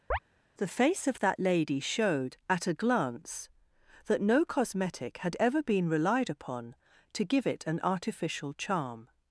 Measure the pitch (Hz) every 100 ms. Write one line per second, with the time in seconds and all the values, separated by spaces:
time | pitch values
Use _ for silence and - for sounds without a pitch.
0 | _ - _ _ _ - 190 - 269 381
1 | - - 196 - 185 175 151 139 - -
2 | 214 143 131 - - 185 190 160 226 240
3 | 135 120 - - - _ _ _ _ -
4 | - 214 202 254 349 - 226 190 185 -
5 | 123 - 175 - 233 302 - 196 170 156
6 | 175 247 247 151 - 123 117 - _ _
7 | _ - 190 269 170 - - 165 - 185
8 | - - 165 - 143 143 - 185 131 113
9 | 113 _ _